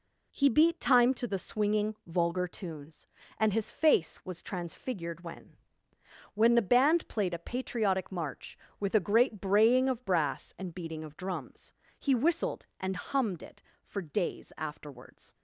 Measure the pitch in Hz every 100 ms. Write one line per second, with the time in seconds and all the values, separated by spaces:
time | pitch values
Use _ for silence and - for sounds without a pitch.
0 | _ _ _ - 277 226 330 - - 254
1 | 240 262 226 190 - 214 208 214 208 214
2 | - 170 170 170 180 - 175 156 147 -
3 | - _ - - 220 202 - - 320 220
4 | - - - 208 - 185 170 - - 202
5 | 170 165 170 143 117 _ _ _ _ _
6 | _ - - - 226 233 185 247 277 330
7 | - - 190 170 - 254 - 233 208 185
8 | - 185 151 - - - - _ 196 208
9 | 175 220 262 214 196 202 226 254 262 240
10 | - 175 147 139 - - 180 165 165 156
11 | 156 - 185 165 123 - - _ _ _
12 | - 247 294 - 185 123 - _ 185 185
13 | - 269 226 175 - - _ _ _ 196
14 | 160 - 170 120 - - 156 - 147 127
15 | - - - _